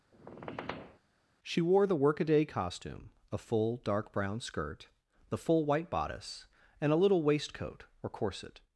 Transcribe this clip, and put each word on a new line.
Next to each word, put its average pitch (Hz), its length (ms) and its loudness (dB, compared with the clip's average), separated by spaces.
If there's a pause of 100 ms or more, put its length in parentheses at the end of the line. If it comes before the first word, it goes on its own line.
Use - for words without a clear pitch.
(1400)
She - 160 -2
wore 190 280 4
the 190 80 2
workaday 151 500 4
costume: - 640 -6 (220)
a 104 60 -4
full, 113 400 0
dark 104 340 -2
brown 101 300 -2
skirt, - 480 -8 (400)
the 110 100 -4
full 165 260 2
white 151 240 0
bodice, - 560 -4 (340)
and 147 120 2
a 160 100 4
little 190 220 4
waistcoat - 640 -2 (180)
or 107 60 -6
corset. - 520 -6 (140)